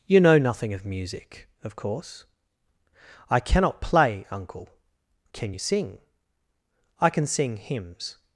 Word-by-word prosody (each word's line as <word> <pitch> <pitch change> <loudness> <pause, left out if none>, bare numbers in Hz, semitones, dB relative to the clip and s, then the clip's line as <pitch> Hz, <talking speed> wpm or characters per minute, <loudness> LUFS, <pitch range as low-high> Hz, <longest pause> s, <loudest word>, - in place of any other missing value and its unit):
"You 195 -1 +8
know 165 -3 +9
nothing 120 -6 -1
of 100 +1 -10
music, 95 -2 -10 0.2
of - - -11
course?" - - -9 1.0
"I 125 - +4
cannot 175 +9 +1
play, 125 - +3
uncle." 95 -1 -12 0.6
"Can 110 -5 -8
you 95 - -12
sing?" 200 - -3 1.0
"I 170 - +5
can 160 -3 -2
sing 140 -6 -1
hymns." 95 - -9
125 Hz, 130 wpm, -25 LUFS, 100-160 Hz, 1.0 s, know